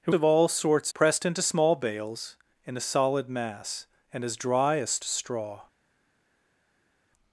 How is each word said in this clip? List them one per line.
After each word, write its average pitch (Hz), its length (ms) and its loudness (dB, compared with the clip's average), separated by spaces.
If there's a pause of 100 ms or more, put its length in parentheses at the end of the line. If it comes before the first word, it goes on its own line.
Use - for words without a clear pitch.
It 170 60 2
of 165 120 2
all 160 260 6
sorts 151 440 2
pressed - 320 4
into 180 160 -2
small 165 340 2
bales, 110 600 -8 (320)
in 127 80 -10
a 123 60 -6
solid 135 480 0
mass, 113 580 -8 (260)
and 120 120 -6
as 117 100 -6
dry 131 440 0
as 117 240 -4
straw. 107 580 -8 (1700)